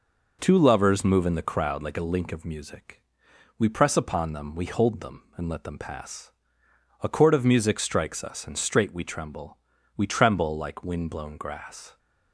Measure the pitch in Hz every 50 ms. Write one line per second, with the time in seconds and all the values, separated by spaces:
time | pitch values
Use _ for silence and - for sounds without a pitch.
0 | _ _ _ _ _ _ _ _ - - 185 190 156 127 113 98 98 98 98 95
1 | - 95 95 95 87 90 85 80 - - - - 78 73 71 71 73 76 73 85
2 | 85 82 87 90 85 - 85 82 - 82 78 76 69 - - - _ - - _
3 | _ _ _ _ _ _ _ _ _ _ _ _ 117 107 110 - 143 143 - 165
4 | - - - 87 82 80 76 73 73 73 76 82 90 - - - 117 - - 85
5 | - 64 65 - _ _ _ - 87 82 80 73 _ 80 76 69 - - 76 64
6 | - - - - - _ _ _ _ _ _ _ _ _ _ _ _ _ _ _
7 | - 117 - - 151 160 156 139 120 123 123 123 104 107 101 - - - - 95
8 | 80 78 - - - - - - - - 76 - - - - 117 104 - 85 87
9 | 82 - - 82 78 76 71 76 73 71 - _ _ _ _ _ _ _ _ -
10 | 101 98 - - 117 113 104 85 85 78 78 78 76 73 - - - 90 87 87
11 | 85 80 82 80 76 73 76 76 - 73 73 73 - - - - - - _ _
12 | _ _ _ _ _ _